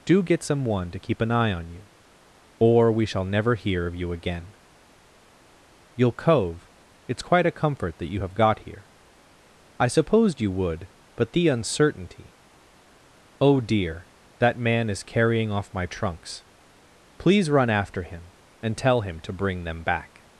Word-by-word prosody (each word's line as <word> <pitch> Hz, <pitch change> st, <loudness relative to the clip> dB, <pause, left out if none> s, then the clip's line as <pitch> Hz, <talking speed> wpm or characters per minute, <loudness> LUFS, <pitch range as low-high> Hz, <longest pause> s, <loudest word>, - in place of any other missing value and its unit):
Do 180 Hz, +5 st, +5 dB
get 170 Hz, -2 st, +1 dB
some 140 Hz, -3 st, -2 dB
one 95 Hz, -6 st, -3 dB
to 95 Hz, -, -10 dB
keep 110 Hz, +3 st, -6 dB
an 115 Hz, 0 st, 0 dB
eye 115 Hz, -3 st, +2 dB
on 85 Hz, -2 st, -9 dB
you, 85 Hz, +1 st, -18 dB, 0.7 s
or 115 Hz, 0 st, +6 dB
we 110 Hz, 0 st, +1 dB
shall 95 Hz, -2 st, -3 dB
never 105 Hz, +5 st, +1 dB
hear 90 Hz, -4 st, -3 dB
of 85 Hz, -, -8 dB
you 90 Hz, -1 st, -6 dB
again. 85 Hz, +3 st, -8 dB, 1.4 s
You'll' 125 Hz, 0 st, +3 dB
cove 90 Hz, -, +1 dB, 0.4 s
It's -, -, -5 dB
quite 175 Hz, 0 st, +3 dB
a 170 Hz, -, +3 dB
comfort 125 Hz, -, -3 dB
that -, -, -8 dB
you 100 Hz, 0 st, -5 dB
have 95 Hz, -1 st, -7 dB
got 110 Hz, 0 st, +3 dB
here. -, -, -18 dB, 0.9 s
I 125 Hz, -, +4 dB
supposed 165 Hz, -, +3 dB
you 105 Hz, -3 st, -1 dB
would, 90 Hz, -4 st, -4 dB, 0.3 s
but 115 Hz, -1 st, -1 dB
the 170 Hz, 0 st, +3 dB
uncertainty 125 Hz, -, -1 dB, 1.0 s
Oh, 140 Hz, 0 st, +6 dB
dear! 95 Hz, -7 st, -3 dB, 0.3 s
that 120 Hz, 0 st, +3 dB
man 115 Hz, -2 st, +1 dB
is 95 Hz, -2 st, -6 dB
carrying 115 Hz, -1 st, +1 dB
off 100 Hz, 0 st, -5 dB
my 90 Hz, -2 st, -3 dB
trunks. 90 Hz, -3 st, -8 dB, 0.7 s
Please 180 Hz, -1 st, +4 dB
run 135 Hz, -5 st, +4 dB
after 100 Hz, -2 st, -1 dB
him 85 Hz, +1 st, -16 dB, 0.3 s
and 110 Hz, -1 st, -3 dB
tell 125 Hz, -2 st, +3 dB
him 90 Hz, -5 st, -9 dB
to 105 Hz, -, -10 dB
bring 95 Hz, -2 st, -4 dB
them 80 Hz, 0 st, -9 dB
back!" -, -, -4 dB
110 Hz, 165 wpm, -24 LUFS, 90-125 Hz, 1.4 s, or